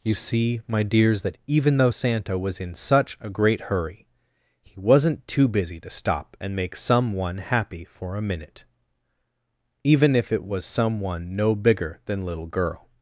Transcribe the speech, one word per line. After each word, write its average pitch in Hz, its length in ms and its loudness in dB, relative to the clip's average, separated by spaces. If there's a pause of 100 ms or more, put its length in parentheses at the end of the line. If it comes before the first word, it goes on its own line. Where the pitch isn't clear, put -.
You 110 120 0
see, 117 520 -2
my 110 160 0
dears, 110 380 4
that 90 240 -6
even 147 320 2
though 131 140 4
Santa 113 500 -2
was 92 220 -4
in 90 140 -8
such - 460 0
a 110 100 -10
great 107 320 2
hurry, 87 440 -4 (560)
he - 160 -20
wasn't 139 480 4
too 139 220 2
busy 90 320 -2
to - 100 -16
stop - 500 -4
and 98 140 -6
make 92 220 -4
some 123 360 0
one 92 260 -4
happy 101 460 -4
for - 300 -10
a 104 80 -6
minute, 92 420 -8 (1160)
even 143 320 6
if 120 180 2
it 98 120 -2
was 95 200 -6
some 113 360 -2
one 87 320 -4
no 107 220 0
bigger 101 520 0
than 98 180 -4
Little 82 220 -6
Girl. 85 420 -4 (140)